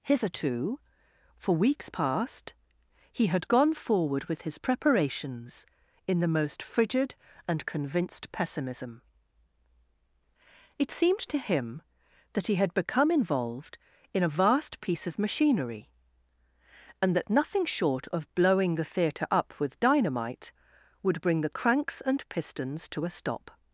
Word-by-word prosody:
Hitherto, 200 - 0 0.6
for 185 - +1
weeks 245 - +2
past, - - -2 0.6
he 235 - +2
had 185 -2 0
gone 285 +6 +6
forward 165 - 0
with 165 -2 -4
his 150 -2 -5
preparations 145 - 0 0.4
in 185 -2 +2
the 175 - +2
most 155 -2 0
frigid 255 +4 0 0.3
and 165 -3 -2
convinced 160 +4 -3
pessimism. 130 -8 -5 1.8
It 280 -2 0
seemed 360 +5 +3
to 295 - -1
him 155 - -2 0.5
that 205 - -1
he 210 - +2
had 190 -2 +1
become 270 - +3
involved 135 - -1 0.4
in 190 -2 +2
a 165 -4 0
vast 225 - +3
piece 175 -2 -3
of 175 - -6
machinery, 205 - +1 1.1
and 185 -1 +3
that 180 - 0
nothing 300 - +2
short 145 - 0
of 170 -4 -6
blowing 185 -1 +4
the 165 - -1
theatre 165 -1 -1
up - - 0
with 145 -2 -3
dynamite 150 - +2 0.5
would 185 -4 +1
bring 165 -1 +2
the 155 - -1
cranks 280 - +1
and 270 +1 -1
pistons 155 -2 -5
to 155 - -5
a 175 - -2
stop. 175 - -6
175 Hz, 135 wpm, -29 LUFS, 150-245 Hz, 1.8 s, gone